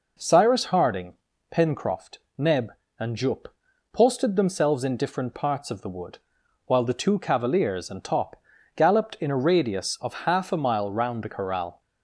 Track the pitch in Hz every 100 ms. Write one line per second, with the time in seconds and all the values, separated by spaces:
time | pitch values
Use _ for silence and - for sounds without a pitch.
0 | _ _ - 165 220 254 - 185 139 95
1 | 90 - _ _ _ - 165 143 - 92
2 | - - _ - 151 143 107 - _ _
3 | 113 110 127 110 - _ _ _ _ -
4 | 247 254 254 190 190 - 147 139 131 120
5 | 135 - 127 - 147 139 - 101 101 90
6 | 85 - _ _ _ _ - 127 120 123
7 | - 208 - 131 120 143 110 92 85 95
8 | - 151 - - _ _ _ - 156 214
9 | 220 - 147 135 143 180 120 95 - -
10 | 120 - - 180 185 175 135 110 101 104
11 | 123 120 107 - 95 92 87 - _ _